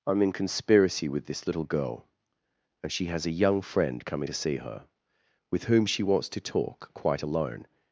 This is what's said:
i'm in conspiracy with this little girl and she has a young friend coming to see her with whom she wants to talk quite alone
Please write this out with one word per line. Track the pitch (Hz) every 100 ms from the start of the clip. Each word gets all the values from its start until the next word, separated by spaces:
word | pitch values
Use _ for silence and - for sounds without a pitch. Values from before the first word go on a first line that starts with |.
| -
i'm | 98
in | 98
conspiracy | - 95 - - 107 95 - 76
with | 71 71
this | -
little | - 82
girl | 78 78 65 57 _ _ _ _ _ _ _ _
and | 87
she | -
has | 87 85 85
a |
young | 82 98 98
friend | 95 98 76 62
coming | - 73 71
to |
see | 71 80 69
her | 60 55 - _ _ _ _ _ _
with | 90
whom | - 113 104
she | -
wants | 98 95 -
to | 104
talk | - 87 60 - -
quite | - 82 71
alone | 76 80 71 55 - _ _